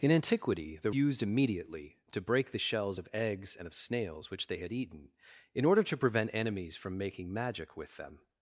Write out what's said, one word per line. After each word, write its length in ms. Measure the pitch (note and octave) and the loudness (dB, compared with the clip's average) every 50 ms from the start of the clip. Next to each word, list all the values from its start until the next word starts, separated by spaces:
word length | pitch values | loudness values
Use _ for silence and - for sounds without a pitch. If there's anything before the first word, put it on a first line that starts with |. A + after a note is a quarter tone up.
In 80 | - C#3 | 8 8
antiquity 680 | D#3+ E3 - - A#3 A3 - A2+ G2 E2+ D#2 D#2 D#2 | 6 6 6 4 2 2 2 0 0 0 -2 -8 -10
the 140 | D#2 - G#2+ G#2+ | -2 -2 0 2
Used 300 | C3+ C#3+ D3 C3+ - A#2+ | 4 2 2 2 0 0
immediately 720 | G2+ G#2+ C3 C#3 A#2+ G2+ F2 D#2+ D#2+ E2 D#2+ D2 C#2+ _ _ _ _ | 0 4 4 4 2 2 -2 -4 -8 -10 -12 -12 -14 _ _ _ _
to 100 | - G#2 | -6 -6
break 300 | F2+ - A#2+ C3 C3 - | 0 2 2 2 2 0
the 80 | - G#2 | -4 -4
shells 400 | - - - A2 G2+ G2+ F#2+ | -2 0 0 0 0 0 -2
of 100 | F#2+ F2 - | -4 -8 -6
eggs 420 | - G#2+ A2+ A2 G2+ F#2+ G2 G2 - | -4 -2 0 0 -2 -4 -6 -12 -10
and 120 | - F2 | -10 -10
of 80 | E2 - | -10 -8
snails 560 | - - - B2 A#2+ A2 F2 D#2 D#2 E2 - | -8 -4 -2 -2 -2 -2 -4 -6 -10 -10 -10
which 160 | F#2+ F#2 - | -8 -8 -4
they 100 | - F#2 | -4 -4
had 160 | E2+ F2 F2 | -6 -4 -4
eaten, 380 | A2 B2+ B2+ E2 D#2+ D2+ C#2+ - _ _ _ - - - _ _ | -4 -4 -4 -6 -8 -18 -18 -20 _ _ _ -20 -20 -20 _ _
in 140 | _ - B2+ | _ 2 6
order 160 | D#3+ G3+ G#3+ | 6 6 6
to 140 | G3 - D#3+ | 4 2 0
prevent 340 | C3 C#3 B2 G#2+ A#2 G#2+ A2+ | 2 2 4 4 4 0 2
enemies 420 | - A2 A2 A2+ G#2 G2 F2+ E2 - | 0 0 0 0 -2 -4 -6 -8 -10
from 220 | - - G2 F#2 | -8 -8 -6 -4
making 340 | F#2+ G2 G2 - - F2+ F2+ | -2 -4 -4 -4 -6 -8 -6
magic 460 | F#2+ A2 B2 B2 A2 F2+ D#2+ - - | -4 -4 -4 -4 -6 -8 -10 -10 -10
with 220 | - D2 - - - | -12 -12 -12 -12 -14
them. 240 | D2+ C#2+ D#2 D#2 _ _ _ _ | -14 -14 -14 -20 _ _ _ _